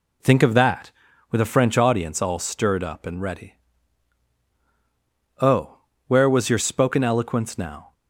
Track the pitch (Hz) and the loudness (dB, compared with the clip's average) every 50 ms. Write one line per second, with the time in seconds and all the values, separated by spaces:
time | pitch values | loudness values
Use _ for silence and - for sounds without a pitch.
0 | _ _ _ _ _ - 131 131 147 123 110 120 127 123 95 - - - _ _ | _ _ _ _ _ 2 4 6 4 4 4 2 2 2 0 -6 -14 -20 _ _
1 | _ _ _ _ _ _ - 113 110 107 - 135 123 117 110 123 117 127 123 101 | _ _ _ _ _ _ -2 -2 -2 0 2 2 2 2 2 2 2 2 2 0
2 | 85 80 87 - 98 92 87 87 - - - - 113 104 95 92 90 82 78 - | -4 -6 -6 -4 -4 -4 -4 -6 -8 -10 -6 -2 -2 -2 -2 -2 -4 -8 -10 -12
3 | - 85 85 87 95 95 87 - - - _ _ _ _ _ _ _ _ _ _ | -12 -12 -10 -8 -8 -8 -10 -10 -16 -20 _ _ _ _ _ _ _ _ _ _
4 | _ _ _ _ _ _ _ _ _ _ _ _ _ _ _ _ _ _ _ _ | _ _ _ _ _ _ _ _ _ _ _ _ _ _ _ _ _ _ _ _
5 | _ _ _ _ _ _ _ - 131 135 131 95 73 - - _ _ _ _ _ | _ _ _ _ _ _ _ 0 2 2 2 2 -2 -8 -20 _ _ _ _ _
6 | _ _ 127 131 135 139 131 127 110 - 123 104 - - - - 131 131 - 139 | _ _ 2 2 4 4 2 0 2 0 0 0 0 -4 0 0 0 0 0 -2
7 | 131 120 117 117 117 - - 120 113 - - - 90 78 73 73 - - _ _ | 0 0 0 -2 -2 -2 -4 -4 -4 -6 -8 -10 -10 -10 -10 -16 -20 -20 _ _
8 | _ | _